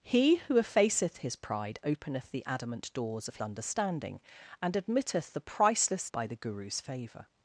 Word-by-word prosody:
He 270 +7 +6
who 280 - +1
effaceth 205 -5 +5
his 125 -3 -4
pride 105 0 -6
openeth 145 -3 -3
the 135 - -5
adamant 120 -3 -5
doors 110 -3 -4
of - - -12
understanding, 140 - -3 0.4
And 180 +2 0
admitteth 200 - 0
the 150 - -5
priceless 210 +1 +3
By 115 -1 -2
the 120 - -9
Guru's 100 -3 -5
favour. 125 -5 -10
140 Hz, 155 wpm, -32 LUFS, -, 0.4 s, He